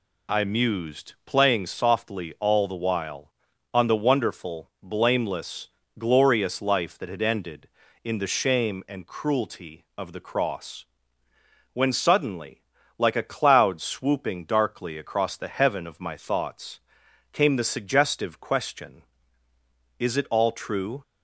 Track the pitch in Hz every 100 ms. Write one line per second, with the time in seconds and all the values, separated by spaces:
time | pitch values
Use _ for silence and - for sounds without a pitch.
0 | _ _ - 104 101 110 123 98 80 73
1 | - - - 131 135 113 90 - 120 117
2 | - 98 85 - 104 107 98 92 92 90
3 | 80 71 76 _ _ _ _ 120 120 110
4 | 110 139 113 - 95 82 78 _ 95 107
5 | 117 127 107 90 78 - - _ _ -
6 | 113 127 139 117 92 - 101 98 85 -
7 | 92 95 110 110 85 73 _ _ _ _
8 | 117 110 98 - 135 127 113 95 - 95
9 | 90 - 151 139 104 - 85 76 _ -
10 | 90 87 - 104 85 69 - - - _
11 | _ _ _ _ _ _ _ 123 131 123
12 | 165 190 135 90 71 65 _ _ _ _
13 | 117 117 - - 143 131 104 85 - -
14 | 135 143 117 90 80 110 104 - 87 78
15 | 76 101 92 - 90 - 135 98 85 80
16 | 87 78 - 98 76 - - - _ _
17 | _ _ _ - 147 131 113 120 98 135
18 | 147 - 95 - - 135 - - 73 69
19 | _ _ _ _ _ _ _ _ _ _
20 | 123 120 135 113 113 113 - 101 95 139
21 | _ _